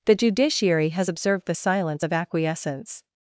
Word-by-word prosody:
The 215 - +7
judiciary 205 - +2
has 185 +3 -2
observed 190 +2 -1
the 170 - -2
silence 170 -4 -1
of 165 - -2
acquiescence. 160 -4 -4
175 Hz, 150 wpm, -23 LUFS, 160-195 Hz, -, The